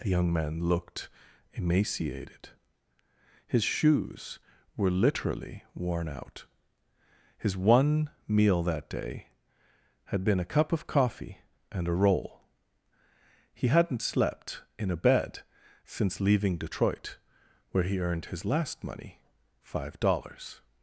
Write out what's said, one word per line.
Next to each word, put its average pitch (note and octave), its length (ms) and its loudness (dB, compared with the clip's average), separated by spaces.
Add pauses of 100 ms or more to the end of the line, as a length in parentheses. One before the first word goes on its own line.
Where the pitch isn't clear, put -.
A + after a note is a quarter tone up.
The G#2 80 -2
young F2 240 2
man D#2+ 260 -2
looked F2 500 -2 (440)
emaciated, E2+ 960 -2 (960)
his A#2 180 0
shoes - 760 0 (360)
were G2 140 2
literally F#2 760 0 (120)
worn E2+ 340 -4
out. - 360 -12 (920)
His F#2+ 180 -2
one C#3 540 4 (180)
meal G#2 360 4
that D#2+ 260 -4
day A#1 380 -8 (800)
had F#2+ 180 -2
been G2 160 2
a F2 140 -4
cup D#3 200 2
of - 140 -6
coffee - 500 -2 (340)
and F2 160 -2
a E2+ 60 0
roll. F2+ 480 2 (1120)
He - 140 -2
hadn't C#3+ 340 2
slept - 640 -4 (160)
in F#2+ 100 -2
a F2+ 60 0
bed A#2+ 460 0 (420)
since - 380 -4
leaving G2 380 2
Detroit, - 580 -4 (540)
where F#2 120 0
he F#2+ 160 -2
earned F2 280 -2
his - 180 -10
last C#3+ 400 -4
money, - 340 -12 (400)
five - 400 -8
dollars. - 640 -2 (220)